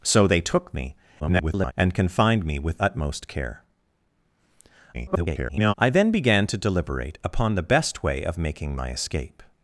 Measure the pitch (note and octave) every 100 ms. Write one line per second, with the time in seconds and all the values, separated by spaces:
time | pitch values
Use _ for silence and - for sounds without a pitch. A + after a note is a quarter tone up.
0 | - A2+ G2 F2 - F3+ - - C2 -
1 | _ _ D#2 F2+ D#2+ G2 F#2 - F#2 G2
2 | F2+ - A2 A2+ D#2 C#2+ D#2 - G2 -
3 | D2 - - - B1 - _ _ _ _
4 | _ _ _ _ _ _ _ _ - A#1
5 | A#1 - E2 C#2+ B1 E2 G#2+ G#2 B2 D#3+
6 | A3 A3 B2 G2+ G2+ G2 G#2 F2+ D2+ C2
7 | C2 - - - A2 G2 D#2+ C#3 D#3 -
8 | D#2 C2+ - E2 D#2+ D2 D2+ C2+ B1+ B1
9 | - D#2+ B1 - - _